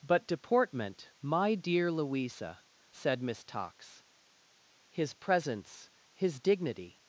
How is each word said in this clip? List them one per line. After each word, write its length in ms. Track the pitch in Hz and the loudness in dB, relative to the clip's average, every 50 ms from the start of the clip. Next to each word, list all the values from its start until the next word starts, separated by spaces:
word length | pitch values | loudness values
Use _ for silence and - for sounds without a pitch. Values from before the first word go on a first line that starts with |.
| - | 4
"But 240 | 143 175 170 - | 4 2 2 4
deportment, 840 | - 175 147 - - 233 247 247 - - 127 107 98 95 - - - _ _ | 0 -4 -4 0 2 4 4 4 2 0 -4 -4 -4 -6 -12 -20 -20 _ _
my 340 | - 143 156 170 196 208 226 | -4 0 2 2 2 2 2
dear 360 | 190 - 175 170 175 175 175 | 0 0 2 2 4 4 2
Louisa!" 720 | 165 160 151 139 135 135 127 123 - - 104 80 87 - _ _ _ _ _ _ | 2 0 0 0 0 -2 -2 -4 -6 -8 -10 -10 -10 -14 _ _ _ _ _ _
said 320 | - - - 147 131 123 | -20 -2 2 2 2 2
Miss 220 | 127 123 113 - - | 0 -4 -4 -4 -10
Tox. 600 | - - 110 92 85 - - - - - - _ _ _ _ _ _ _ _ _ _ _ _ _ _ _ _ _ | -8 -6 -6 -6 -6 -10 -18 -20 -20 -20 -20 _ _ _ _ _ _ _ _ _ _ _ _ _ _ _ _ _
"His 260 | _ - - 156 139 - | _ -4 -4 -4 -4 -4
presence! 760 | _ - - 185 175 156 147 117 104 90 - - - - - _ _ _ _ | _ 0 2 2 2 2 0 -4 -4 -6 -12 -20 -20 -20 -20 _ _ _ _
His 280 | _ - 190 185 147 127 | _ -2 -2 -2 -2 0
dignity! 580 | - 190 208 180 180 139 110 - 90 87 - _ _ | 2 2 2 2 2 -4 -4 -6 -12 -16 -16 _ _